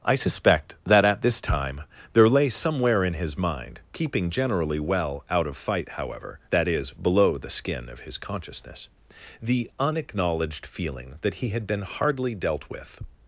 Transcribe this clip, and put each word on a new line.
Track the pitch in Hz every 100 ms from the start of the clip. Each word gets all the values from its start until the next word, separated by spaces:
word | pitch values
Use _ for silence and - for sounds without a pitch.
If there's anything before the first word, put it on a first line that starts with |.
I | -
suspect | 139 - - - 80 - -
that | - 104
at | 101 104
this | 123 -
time | - 76 67 67 - - -
there | - 113
lay | 139 143
somewhere | - 165 147 123 110
in | 92
his | 80 80 73
mind, | 87 69 58 - -
keeping | - 160 110 87
generally | 104 131 95 78 76
well | 76 92 78 71 -
out | 87
of | 76
fight | 69 - 98 78
however, | - 67 - 52 50 _
that | 90 82
is, | 80 67
below | - 92 95 98 71
the | -
skin | - - 80 60
of | 60
his | - -
consciousness, | - 101 - - - - - _ _ - - -
the | 113 127 117 -
unacknowledged | 143 160 - 101 90 82 80 78
feeling | - - 82 65 64 71
that | 104
he | 92 120
had | 110 101
been | 101
hardly | 95 - 147 135 127
dealt | 104 85 76 -
with. | - - - - -